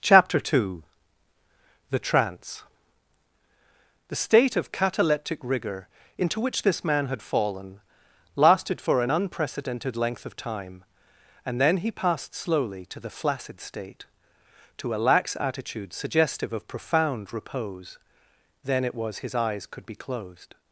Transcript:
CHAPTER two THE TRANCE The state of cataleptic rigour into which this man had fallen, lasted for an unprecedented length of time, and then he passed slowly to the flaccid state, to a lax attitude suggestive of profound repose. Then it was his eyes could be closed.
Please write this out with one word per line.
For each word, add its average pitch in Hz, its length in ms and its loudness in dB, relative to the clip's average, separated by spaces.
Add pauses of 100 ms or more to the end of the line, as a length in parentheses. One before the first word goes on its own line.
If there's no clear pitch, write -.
CHAPTER 185 360 8
two 95 420 0 (1080)
THE 131 80 0
TRANCE - 640 0 (1400)
The - 80 -6
state - 420 6
of 165 140 -2
cataleptic 170 720 0
rigour 113 460 -4 (280)
into 180 220 -2
which 247 240 -2
this - 240 0
man 147 220 2
had 127 140 -4
fallen, 98 580 -2 (540)
lasted 151 460 4
for 131 220 2
an 123 100 0
unprecedented 135 840 -4
length 117 280 -2
of - 120 -12
time, 95 480 -8 (600)
and 123 160 -4
then 160 180 4
he 196 120 -2
passed - 460 -2
slowly 110 540 -2
to 123 100 -12
the 104 100 -8
flaccid - 500 -4
state, - 440 -12 (720)
to 117 180 -4
a 107 80 -2
lax 143 380 4
attitude 107 520 -6
suggestive 143 600 0
of 110 160 -6
profound 135 680 -2
repose. 101 640 -8 (680)
Then 131 200 0
it 123 100 -2
was 113 240 -4
his 120 160 -8
eyes 110 320 -2
could - 180 -14
be 107 120 -10
closed. 101 580 -10 (180)